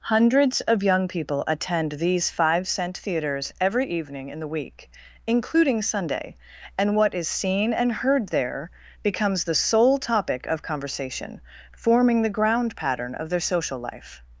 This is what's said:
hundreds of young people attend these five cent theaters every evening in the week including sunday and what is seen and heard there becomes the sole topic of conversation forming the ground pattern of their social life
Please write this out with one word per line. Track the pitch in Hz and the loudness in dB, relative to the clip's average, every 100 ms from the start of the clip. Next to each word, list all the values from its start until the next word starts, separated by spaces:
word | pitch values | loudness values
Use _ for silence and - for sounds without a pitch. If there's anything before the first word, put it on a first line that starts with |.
hundreds | - 220 233 269 285 - | 2 4 6 6 4 2
of | - 220 | 0 2
young | 196 185 185 | 4 2 0
people | 175 156 143 | -4 -2 -2
attend | - 156 - 170 156 | 0 -2 -2 -2 -2
these | 147 170 180 175 | 0 0 0 -2
five | - 160 170 185 | 0 2 2 -2
cent | - 180 180 | -4 -4 -6
theaters | - 170 151 139 139 - | -4 -4 -2 -4 -6 -2
every | 190 220 262 | 0 0 -2
evening | 170 147 139 135 | -4 -6 -10 -10
in | 160 | -8
the | 156 | -6
week | 156 135 - - - - - - | -6 -8 -14 -20 -20 -20 -12 0
including | 233 226 320 302 226 | 0 2 2 2 2
sunday | 208 208 170 127 - - - - - | -2 -2 -2 -4 -6 -14 -20 -20 -10
and | - 202 | -2 2
what | 208 214 | 4 2
is | - 165 | 0 -4
seen | - 190 196 214 | -4 -2 0 0
and | 240 247 | 0 0
heard | 214 254 277 202 | 0 2 2 2
there | 151 123 135 160 - - - | -2 -2 -6 -10 -16 -20 -4
becomes | 208 - 208 185 | -4 0 -2 0
the | 170 | -2
sole | 156 - 220 247 277 | -2 2 6 6 4
topic | 247 226 185 127 - | 0 -2 0 -4 -2
of | 156 | -6
conversation | - 147 139 - 131 - - 107 - - - | -4 -6 -6 -6 -6 -6 -10 -12 -18 -20 -20
forming | - 233 240 247 233 | -2 4 6 6 4
the | 220 | 2
ground | 202 214 233 240 | 2 2 2 -2
pattern | - 147 123 123 | -2 -2 -2 -4
of | - 160 | -6 -2
their | 175 | -2
social | - 175 - 131 | 0 -2 -2 -6
life | 120 123 - - - - | -8 -10 -18 -20 -20 -20